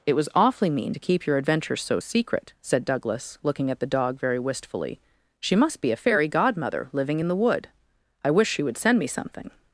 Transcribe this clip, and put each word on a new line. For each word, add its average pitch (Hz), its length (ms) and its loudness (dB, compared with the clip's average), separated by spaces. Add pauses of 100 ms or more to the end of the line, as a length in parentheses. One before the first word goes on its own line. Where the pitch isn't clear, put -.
'It 147 80 2
was 147 200 0
awfully 208 360 4
mean 143 240 -2
to 143 80 -6
keep - 280 0
your 143 100 2
adventure 151 400 0
so - 220 -2
secret, - 640 -2
said 127 240 0
Douglas, 117 580 -4
looking 143 280 -2
at 127 100 -4
the 135 120 -2
dog 131 280 0
very 123 200 0
wistfully; 110 600 -6 (400)
'she - 160 0
must 302 240 2
be 131 100 0
a 113 120 -2
fairy 156 260 2
godmother 156 640 0
living 143 280 -2
in 170 100 -2
the 185 140 0
wood. 233 260 0 (560)
I 143 60 4
wish 208 200 4
she - 120 -4
would 123 140 -4
send 233 220 4
me 156 80 -2
something.' - 440 -10 (220)